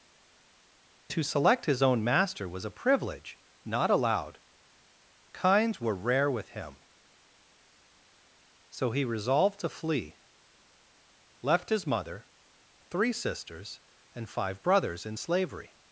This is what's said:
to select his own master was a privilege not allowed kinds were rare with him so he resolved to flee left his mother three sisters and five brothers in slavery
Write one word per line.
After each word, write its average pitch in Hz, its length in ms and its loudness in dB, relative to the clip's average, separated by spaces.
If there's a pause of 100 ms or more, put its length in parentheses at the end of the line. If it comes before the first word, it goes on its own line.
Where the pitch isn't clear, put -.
(1120)
to 160 120 -2
select 165 420 2
his 131 180 2
own 123 220 4
master 135 420 0
was 92 160 -6
a 107 140 -8
privilege 117 600 0 (280)
not 123 260 0
allowed 110 480 0 (960)
kinds 208 480 4
were 104 260 0
rare 135 240 4
with 113 200 -4
him 78 280 -10 (1900)
so 123 220 -2
he 135 120 -2
resolved 123 560 0
to 160 100 -4
flee 135 500 -4 (1200)
left 151 280 0
his 214 160 -2
mother 95 440 -4 (600)
three 220 220 0
sisters 92 720 -8 (340)
and 117 140 -8
five 98 340 -4
brothers 143 420 2
in 110 120 -6
slavery 143 640 -4 (140)